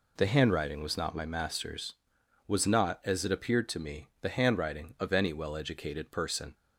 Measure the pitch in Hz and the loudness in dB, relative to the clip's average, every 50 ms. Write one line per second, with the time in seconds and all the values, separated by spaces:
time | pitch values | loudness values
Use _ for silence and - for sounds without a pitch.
0 | _ _ _ - 101 98 113 143 131 113 92 80 76 71 76 73 76 76 - 82 | _ _ _ 0 2 4 6 6 6 6 6 4 2 -2 -4 -6 -4 -4 -2 -2
1 | 82 80 - 82 80 80 82 82 80 80 - - - - - - - - - _ | -2 -2 -2 -4 -6 -4 -2 -4 -4 -4 -4 -6 -8 -8 -8 -8 -10 -10 -12 _
2 | _ _ _ _ _ _ _ _ _ - 101 95 - 98 107 113 101 87 92 - | _ _ _ _ _ _ _ _ _ 0 0 2 4 4 4 4 4 2 -2 -4
3 | - 101 95 92 98 95 95 92 - - 117 120 113 - - 85 80 73 73 73 | -2 -2 -2 0 0 -2 -2 -2 0 2 2 2 2 0 -6 -6 -6 -6 -8 -10
4 | 69 _ _ _ - 95 - - - - 113 87 82 78 73 76 76 85 - _ | -12 _ _ _ -8 -6 0 2 4 4 4 2 0 -2 -4 -8 -10 -14 -6 _
5 | 95 - 92 95 98 87 76 76 80 73 76 78 78 - 82 - - 78 73 78 | -2 2 2 2 2 2 0 -4 -4 -4 -4 -6 -6 -6 -8 -6 -6 -6 -6 -6
6 | 76 _ - - 82 78 - - 78 76 - _ _ _ _ | -8 _ -4 -4 -2 -2 -4 -6 -6 -10 -14 _ _ _ _